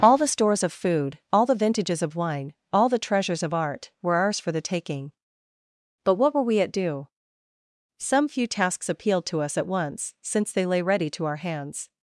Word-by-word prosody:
All 235 +5 +11
the 300 +1 +2
stores 210 -7 +3
of 175 -2 0
food, 150 -5 -1
all 205 +4 +6
the 270 - +4
vintages 215 -7 0
of 165 -2 -3
wine, 150 -4 -4 0.2
all 220 +6 +6
the 245 - +3
treasures 195 -6 0
of 170 - -2
art 155 -4 -3
were 175 -2 +1
ours 200 +4 +2
for 170 - -3
the 160 - -2
taking. 155 -5 -5 0.9
But 190 - +5
what 285 +8 +4
were 285 - +3
we 230 -5 +2
at 185 - +1
do? 150 -8 -3 0.9
Some 275 +2 +3
few 255 -4 -2
tasks 185 -5 -1
appealed 180 0 0
to 160 -4 -1
us 145 0 -3
at - - 0
once, 180 -6 -3
since 215 0 -1
they 190 -4 0
lay 180 0 +1
ready 180 -4 +1
to 160 - -5
our 150 -1 -2
hands. 150 -3 -7
180 Hz, 205 wpm, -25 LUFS, 160-210 Hz, 0.9 s, All